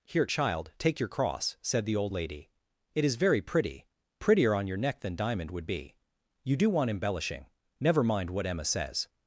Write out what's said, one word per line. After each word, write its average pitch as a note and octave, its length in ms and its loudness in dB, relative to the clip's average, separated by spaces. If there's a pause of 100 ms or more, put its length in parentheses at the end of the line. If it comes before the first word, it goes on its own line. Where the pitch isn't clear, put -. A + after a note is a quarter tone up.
"Here, D#3+ 220 2
child, F2 540 -2
take D#3+ 220 0
your A#2+ 80 -2
cross," - 520 -2
said A2+ 240 -2
the G#2+ 120 0
old G2+ 160 0
lady. D#2 380 -6 (440)
"It D3+ 100 0
is C3+ 120 2
very C3+ 260 2
pretty; F2 460 -2 (320)
prettier D#3 340 4
on G2 140 0
your F#2+ 100 -4
neck B2+ 240 -2
than F#2 140 -4
diamond G2 340 -2
would E2+ 160 -6
be. E2 300 -6 (480)
You C3+ 120 0
do G#3 140 2
want C#3 220 2
embellishing; F2 560 -4 (320)
never D3+ 240 4
mind G2 260 2
what F#2 160 -2
Emma E2+ 180 -2
says." C#2+ 440 -4 (180)